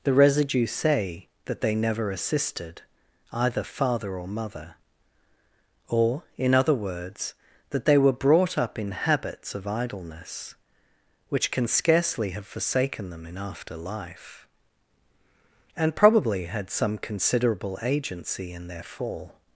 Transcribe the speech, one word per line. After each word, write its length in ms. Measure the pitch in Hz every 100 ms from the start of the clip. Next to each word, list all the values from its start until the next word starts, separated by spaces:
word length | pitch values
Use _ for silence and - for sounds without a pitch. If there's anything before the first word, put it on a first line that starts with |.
The 100 | -
residue 520 | 131 143 143 143 131
say 600 | 113 - 156 139 95 87 - _
that 160 | - 120
they 140 | 117
never 340 | 110 113 110 107
assisted 720 | 95 - 147 - - 82 85 - _ _ _ _
either 320 | 117 123 117
father 540 | 95 - 131 120 101 92
or 100 | 90
mother, 480 | 107 110 - 80 - _ _ _ _ _ _ _ _ _ _ _
or, 360 | 117 113 139 _ -
in 180 | 127
other 180 | 131 135
words, 600 | 131 98 90 90 104 - - _ _ _
that 160 | 135
they 140 | - 147
were 140 | 135
brought 440 | 123 135 160 185 -
up 220 | 120 -
in 120 | 101
habits 600 | 101 - 151 90 - -
of 140 | 101 95
idleness, 880 | 110 120 101 85 80 85 - - - _ _ _ _ _ _ _
which 220 | 139 -
can 160 | - 120
scarcely 640 | - - 165 170 - 101
have 160 | 90 98
forsaken 640 | - - 131 135 - 95
them 160 | 82 82
in 100 | 90
after 380 | 98 85 - 82
life, 720 | 85 107 87 85 - - _ _ _ _ _ _ _ _ _ _ _ _ _ -
and 180 | 160
probably 500 | 156 208 220 123 98
had 260 | 85 107 95
some 260 | - 110 107
considerable 800 | - 101 - 123 120 101 98 95
agency 680 | 120 147 - 87 - - 90
in 140 | 87
their 180 | 87 85
fall. 580 | - - 123 87 82 - _